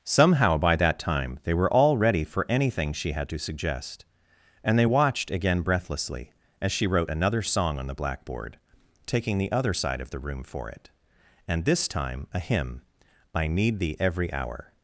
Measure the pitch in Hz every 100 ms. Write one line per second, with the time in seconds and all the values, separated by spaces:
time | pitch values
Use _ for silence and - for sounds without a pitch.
0 | - - 160 156 107 78 85 82 85 -
1 | - 73 64 65 - 85 92 127 147 127
2 | 110 95 78 - - 123 135 95 76 76
3 | 82 73 69 76 - 76 82 67 - -
4 | - _ _ _ _ _ - 113 117 127
5 | 147 127 - 92 95 90 87 90 - 73
6 | - 64 60 _ _ _ 95 - 101 90
7 | 82 78 95 113 101 107 85 71 67 69
8 | 71 65 - 60 55 - _ _ _ _
9 | - 120 113 98 98 123 127 - 71 65
10 | 65 69 69 67 64 - 55 - - _
11 | _ _ _ _ - 82 90 170 - -
12 | 65 65 69 - - 110 64 62 _ _
13 | _ _ _ 80 78 85 113 107 85 -
14 | 92 87 87 69 60 58 - _